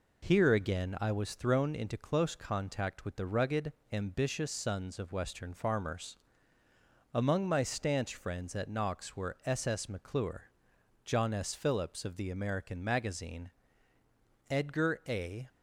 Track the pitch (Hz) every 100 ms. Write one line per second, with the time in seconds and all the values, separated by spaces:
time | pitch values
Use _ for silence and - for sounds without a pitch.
0 | _ _ - 190 165 107 95 92 92 95
1 | 107 104 104 - 123 127 143 151 110 113
2 | - 147 165 - - 101 98 - 98 -
3 | 101 - 92 110 131 151 151 - _ 107
4 | 101 92 139 - 151 - 120 98 92 92
5 | 90 98 90 - 87 87 113 110 85 82
6 | - - _ _ _ _ _ _ _ _
7 | _ 120 127 175 190 156 123 - 156 143
8 | 117 - 95 87 90 101 101 107 104 90
9 | - - 92 - - 127 127 107 - 95
10 | - 143 95 82 - _ _ _ _ _
11 | - 117 113 104 92 - 147 117 85 -
12 | 101 90 95 92 101 95 - 90 101 123
13 | 113 85 85 85 90 _ _ _ _ _
14 | _ _ _ _ _ 139 143 143 160 -
15 | - 110 87 104 127 _